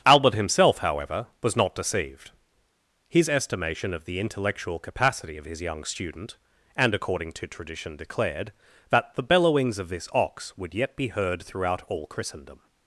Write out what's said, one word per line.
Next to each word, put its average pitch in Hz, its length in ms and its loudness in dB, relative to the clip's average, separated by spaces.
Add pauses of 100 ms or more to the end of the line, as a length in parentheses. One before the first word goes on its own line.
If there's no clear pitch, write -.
Albert 135 280 10
himself, 107 460 4
however, 78 480 -2 (140)
was 117 140 0
not 98 200 2
deceived 80 560 -4 (800)
his 165 160 4
estimation 95 680 -2
of 82 120 -8
the 90 160 -4
intellectual 101 580 -4
capacity 120 580 -2
of 76 80 -14
his 80 180 -10
young 80 220 -6
student, 87 540 -10 (380)
and 123 180 2
according 85 380 -4
to - 160 -12
tradition 80 480 -12
declared, 82 560 -6 (380)
that - 260 2
the 139 80 -4
bellowings 143 560 4
of 85 100 -8
this 90 240 -8
ox - 420 -2
would 90 200 -10
yet 127 200 -2
be 135 120 -4
heard 90 340 -2
throughout 90 480 -2
all 80 180 -6
Christendom. 71 540 -10 (260)